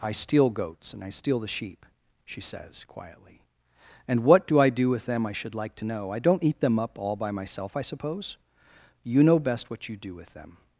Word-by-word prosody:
"I 110 - -4
steal 140 +5 +4
goats 85 -7 -7
and 100 - -13
I 95 - -10
steal 130 +5 -1
the 110 - -9
sheep," 100 -2 -7 0.4
she - - -12
says - - -7
quietly. - - -19 0.6
"And 120 -2 0
what 175 +8 +8
do 150 -2 +5
I 135 -1 +7
do 125 0 +1
with 125 -3 -2
them, 115 -2 -2
I - - -8
should 115 +3 -7
like 110 -1 -7
to - - -9
know? 110 -3 -6
I - - -6
don't 175 +1 +3
eat 155 -1 +1
them 120 -7 +3
up 115 +1 -5
all 100 +1 -4
by 105 0 -5
myself, 95 +1 -7
I 140 - -3
suppose?" 150 - -6 0.7
"You 130 +4 +4
know 165 +2 +7
best 125 -5 -3
what 115 - -9
you 110 - -9
do 95 -2 -13
with 85 - -19
them." - - -19
115 Hz, 230 wpm, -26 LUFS, 105-140 Hz, 0.7 s, what